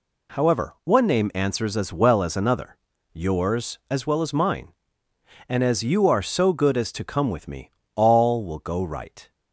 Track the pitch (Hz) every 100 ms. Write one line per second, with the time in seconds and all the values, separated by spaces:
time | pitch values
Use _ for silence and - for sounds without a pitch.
0 | _ _ _ - 160 135 - _ - 240
1 | 226 123 104 92 98 - 110 104 95 85
2 | 117 110 85 98 107 123 - _ _ _
3 | _ 80 90 92 92 117 - - _ 135
4 | 151 151 160 143 185 73 - _ _ _
5 | _ _ _ - - 127 123 110 117 196
6 | 190 113 - - 185 156 147 123 113 -
7 | 98 139 139 82 - 69 - _ _ -
8 | 110 117 120 120 95 78 - 87 90 71
9 | 57 - - _ _